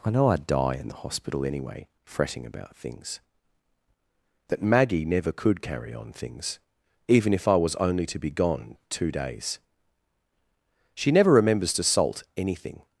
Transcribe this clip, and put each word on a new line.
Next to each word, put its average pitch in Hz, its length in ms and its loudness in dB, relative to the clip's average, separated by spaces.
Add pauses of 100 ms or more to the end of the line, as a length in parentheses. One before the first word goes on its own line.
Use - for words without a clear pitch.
I 110 60 0
know 127 200 4
I'd 76 180 0
die 65 320 0
in 64 80 -10
the - 160 -12
hospital - 420 -6
anyway, 67 420 -8 (160)
fretting - 400 -4
about 50 320 -14
things. - 460 -12 (1300)
That - 160 -4
Maggie 107 420 2
never 87 260 0
could 101 300 0
carry 58 320 -8
on 57 180 -12
things, - 480 -10 (480)
even 107 260 6
if 92 140 0
I 101 80 6
was 85 200 2
only 90 320 0
to - 120 -8
be 76 120 -4
gone 71 460 -2 (120)
two 85 220 -2
days. 67 480 -8 (1400)
She - 160 0
never 190 200 6
remembers 110 420 6
to 90 100 -2
salt 73 400 0 (120)
anything. 92 460 -4 (180)